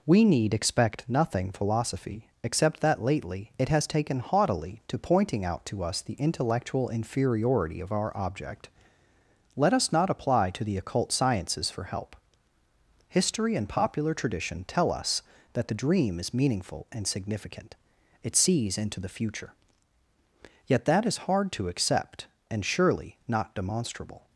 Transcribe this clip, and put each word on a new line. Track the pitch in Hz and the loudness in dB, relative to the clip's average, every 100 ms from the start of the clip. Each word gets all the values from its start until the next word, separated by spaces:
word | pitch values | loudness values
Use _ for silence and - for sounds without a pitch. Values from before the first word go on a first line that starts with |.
| - | 8
We | 190 | 8
need | 226 139 107 | 8 6 4
expect | 107 - - 117 - - | 2 2 4 2 0 -2
nothing | 127 160 98 92 | 0 2 0 -4
philosophy | - 101 110 120 - - 104 - _ | -2 0 0 -2 -6 -10 -12 -16 _
except | 123 - 156 - | -4 0 0 2
that | 151 143 | 0 2
lately | 113 151 87 95 95 - | 0 0 -2 -10 -10 -4
it | 131 | 2
has | 151 - | 2 2
taken | 156 147 - | -2 0 -4
haughtily | - 190 196 87 80 110 - | 0 2 2 0 -4 -12 -8
to | - | -8
pointing | - 180 208 113 | 2 2 2 -2
out | 90 82 - | -2 -4 -6
to | 101 | -4
us | 85 - | -4 -4
the | - 104 | -8 -2
intellectual | 151 - 123 117 - 131 123 | -2 0 0 0 0 -4 -2
inferiority | 117 110 135 135 110 117 127 80 85 | -4 -4 0 2 2 2 2 0 -4
of | 90 | -4
our | 107 107 - | -4 -4 -4
object. | 92 98 - - - _ _ _ _ _ _ _ _ - | -6 -6 -12 -12 -18 _ _ _ _ _ _ _ _ 2
Let | 151 | 2
us | 254 - | 4 2
not | 160 190 | 2 2
apply | 147 135 123 92 | 0 2 2 2
to | - | -2
the | 107 95 | -2 -4
occult | - 123 104 | -2 -2 0
sciences | - 131 110 80 - - | 0 2 2 -2 -4 -4
for | - | -6
help. | 95 - - - _ _ _ _ _ _ _ _ _ | -8 -8 -8 -20 _ _ _ _ _ _ _ _ _
History | 185 - - 220 185 | 0 0 -2 0 0
and | 101 | 0
popular | - 107 - 151 | 0 0 0 -2
tradition | 160 127 90 - 85 95 | -2 -2 -4 -6 -8 -2
tell | - 151 | 0 0
us | 71 - - _ - _ | 0 -4 -6 _ -20 _
that | - - | -6 -4
the | |
dream | 107 131 190 120 87 | -2 2 2 2 -2
is | 90 | -4
meaningful | 120 143 101 - 71 - | 0 2 0 -6 -14 -10
and | 113 98 | -8 -6
significant; | 107 95 107 98 - - - _ _ _ _ | -6 -4 -6 -6 -16 -18 -20 _ _ _ _
it | 120 - | -2 2
sees | - 175 104 98 | 4 4 2 -2
into | 107 - | -4 -4
the | 92 | -10
future. | - 113 - - _ _ _ _ _ _ _ _ _ - _ _ | -4 -4 -4 -14 _ _ _ _ _ _ _ _ _ -20 _ _
Yet | 131 - | 2 4
that | 175 233 | 4 4
is | - - | -2 0
hard | 190 196 | 0 0
to | - 90 | -2 -4
accept | - - 131 - - - _ _ | -2 0 0 0 -16 -20 _ _
and | 113 | -4
surely | - - 180 104 90 _ - | -2 2 2 2 -4 _ -2
not | 113 - - | -2 -2 -4
demonstrable. | 92 110 120 - 78 - _ | -4 -4 -6 -10 -14 -16 _